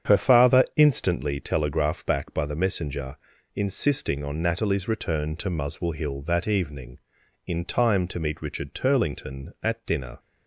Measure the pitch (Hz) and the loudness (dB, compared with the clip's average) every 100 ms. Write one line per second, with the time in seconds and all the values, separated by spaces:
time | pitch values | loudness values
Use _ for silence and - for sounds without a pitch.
0 | - 104 - 123 123 127 - - 151 - | 6 4 6 6 8 6 4 4 4 4
1 | - 82 71 71 - 85 76 76 76 78 | -2 0 -2 -4 -2 0 0 0 0 -2
2 | - 71 - - 73 73 92 - 76 71 | -2 -2 -2 -4 -2 0 -2 -2 -4 -4
3 | 65 67 _ _ _ - 101 - 143 139 | -8 -12 _ _ _ -4 -2 0 0 0
4 | - 71 71 76 85 85 104 98 90 - | -2 -4 -2 -2 -2 0 0 0 -2 -4
5 | - 80 76 76 95 82 71 - 85 76 | -2 -2 -2 -4 -2 -2 -4 -2 -4 -2
6 | 76 69 76 85 107 104 76 71 60 65 | -4 -4 -2 -2 0 0 -2 -8 -12 -16
7 | _ _ _ _ - 85 85 - 120 101 | _ _ _ _ -4 -4 -2 0 2 2
8 | 90 87 78 78 76 - 73 - 131 139 | 0 -2 -4 -4 -6 -6 -8 -2 0 2
9 | 82 69 67 67 73 - 107 - - 76 | 0 -2 -8 -8 -10 -6 -6 -6 -4 -4
10 | 62 58 _ _ | -4 -12 _ _